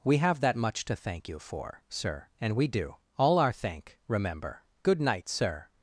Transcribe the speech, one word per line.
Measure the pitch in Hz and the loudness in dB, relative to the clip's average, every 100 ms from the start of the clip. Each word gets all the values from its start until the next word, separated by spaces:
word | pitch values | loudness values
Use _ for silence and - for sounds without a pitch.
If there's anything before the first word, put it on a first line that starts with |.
We | 131 143 | 4 4
have | 175 156 | 4 4
that | 131 | 2
much | 117 113 - | 2 -2 -2
to | - | -4
thank | 104 - 85 - | -4 -4 -6 -8
you | 78 | -12
for, | - 80 - - _ | -8 -8 -8 -14 _
sir, | - 104 73 - _ | -6 -4 -6 -12 _
and | 113 | -2
we | 107 147 | 2 2
do. | 113 80 - _ - | 0 -4 -10 _ 2
All | 139 175 | 4 6
our | 135 | 2
thank, | - 101 80 - _ - | 0 -6 -8 -16 _ -4
remember. | 107 98 80 73 - _ _ | -2 -2 -4 -10 -12 _ _
Good | 190 180 | 0 2
night, | 139 95 - | 0 -2 -6
sir." | - 101 78 - _ | -2 -2 -2 -14 _